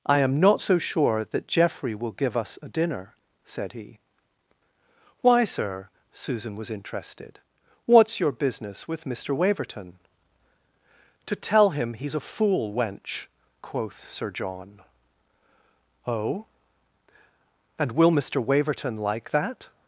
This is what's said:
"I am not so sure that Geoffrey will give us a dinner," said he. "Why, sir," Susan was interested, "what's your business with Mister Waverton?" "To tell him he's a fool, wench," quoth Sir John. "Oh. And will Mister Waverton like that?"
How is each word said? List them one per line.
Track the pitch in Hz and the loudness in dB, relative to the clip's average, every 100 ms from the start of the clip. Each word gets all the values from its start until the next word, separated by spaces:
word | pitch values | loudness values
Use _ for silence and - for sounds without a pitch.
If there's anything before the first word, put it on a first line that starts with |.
"I | - 143 | 4 4
am | 135 139 | 4 6
not | 190 - | 4 4
so | - 175 | 2 0
sure | - 165 135 110 | 2 2 2 2
that | 107 - - | -2 -6 -2
Geoffrey | 165 170 - 127 | 2 2 2 -6
will | 104 117 | -4 -6
give | 101 131 | -2 -2
us | 113 107 - | 0 -4 -10
a | 135 | -6
dinner," | 160 170 110 95 _ _ _ | -2 -2 -4 -10 _ _ _
said | - - 98 | -12 -8 -6
he. | 120 107 110 _ _ _ _ _ _ _ _ _ _ _ _ | -8 -14 -18 _ _ _ _ _ _ _ _ _ _ _ _
"Why, | 247 240 | 4 6
sir," | 226 - 104 95 95 _ _ | 4 -2 -4 -4 -12 _ _
Susan | - - 120 110 | -12 -4 -4 -4
was | 101 107 | -8 -6
interested, | 107 - 104 - - - - _ _ _ _ | -8 -6 -8 -10 -16 -18 -20 _ _ _ _
"what's | - 233 220 - | 6 8 8 2
your | 165 | -2
business | 127 139 - 104 98 - | 2 -2 -2 -10 -10 -8
with | 160 | -6
Mister | 135 120 - | -4 -6 -2
Waverton?" | 139 190 202 123 113 92 90 _ _ _ _ _ _ _ _ _ _ _ _ | 0 2 0 -4 -8 -12 -18 _ _ _ _ _ _ _ _ _ _ _ _
"To | - | -8
tell | 208 - 214 208 | -8 2 4 6
him | 143 117 | 4 -4
he's | 110 139 | -4 -6
a | 147 | -6
fool, | - - 214 180 107 | -8 -2 0 2 0
wench," | 110 110 101 - - - _ _ _ | 0 -2 -2 -10 -10 -12 _ _ _
quoth | - 135 110 - - | -8 -6 -6 -10 -16
Sir | - 107 | -8 -8
John. | 92 98 92 98 101 - _ _ _ _ _ _ _ _ _ _ _ - | -6 -8 -8 -14 -18 -20 _ _ _ _ _ _ _ _ _ _ _ -4
"Oh. | 113 107 185 220 _ _ _ _ _ _ _ _ _ _ _ _ - | -2 -2 -4 -8 _ _ _ _ _ _ _ _ _ _ _ _ -6
And | 143 | -2
will | 120 165 | 4 4
Mister | 156 - 139 | 4 0 -4
Waverton | 113 143 147 - 135 110 | 2 2 0 -4 -4 -2
like | 104 113 - | -2 -2 -2
that?" | 151 185 254 - _ | -2 -2 -8 -18 _